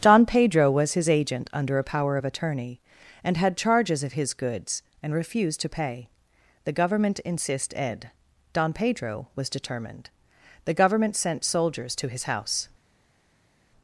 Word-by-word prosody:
Don 215 +2 +11
Pedro 210 - +5
was 145 +1 +2
his 175 -2 +1
agent 150 -6 +2
under 135 -1 -1
a 135 - +2
power 140 0 -1
of 140 - -1
attorney, 135 -3 -5 0.4
and 180 +1 0
had 180 +1 +2
charges 220 -9 +3
of 140 -2 -5
his 135 -4 -1
goods, 120 -8 -4 0.2
and 150 0 -4
refused 165 0 -1
to - - -1
pay. 125 -8 -6 0.5
The - - -3
government 200 +5 +1
insist 145 -6 -2
ed; - - -5 0.4
Don 160 -1 +1
Pedro 140 - -3
was 135 -1 -4
determined. 120 -4 -8 0.5
The 165 - -1
government 210 +4 +4
sent 170 -4 -1
soldiers 155 -9 0
to 140 - -2
his 125 -1 -6
house. - - -2
155 Hz, 150 wpm, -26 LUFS, 135-180 Hz, 0.5 s, Don